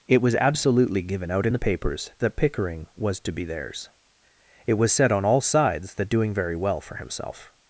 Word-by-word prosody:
It 130 -2 +6
was 125 -2 +3
absolutely 125 -7 +3
given 90 -1 -6
out 95 +3 0
in 115 +2 +2
the 125 - 0
papers 105 -7 -3
that - - -1
Pickering 90 - -2
was 100 -3 -3
to - - -6
be 90 - -6
theirs. 80 -1 -8 0.8
It 115 - +3
was 110 0 +3
said 135 -5 +5
on 100 -1 +1
all 130 +6 +4
sides 145 -10 +2
that 100 -1 -4
doing 110 -2 +1
very 85 -4 -2
well 100 +4 -2
for - - -15
himself. - - -10
105 Hz, 205 wpm, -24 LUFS, 95-125 Hz, 0.8 s, It